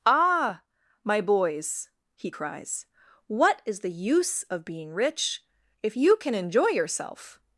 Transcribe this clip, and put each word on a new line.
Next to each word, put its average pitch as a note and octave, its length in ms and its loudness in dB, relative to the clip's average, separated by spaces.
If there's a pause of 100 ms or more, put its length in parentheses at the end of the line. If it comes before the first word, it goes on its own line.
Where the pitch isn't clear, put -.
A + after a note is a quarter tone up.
"Ah! D4 580 4 (400)
my G#3 180 0
boys," F3 680 0 (260)
he - 160 -8
cries, - 560 -10 (420)
"what D4 380 2
is G3+ 160 -6
the F3+ 100 -4
use A3 540 0
of E3+ 200 -6
being D#3+ 280 -12
rich, C4 520 -4 (380)
if A3 140 -4
you F4 200 6
can C#4 180 -4
enjoy G3 340 2
yourself?" - 720 -4 (160)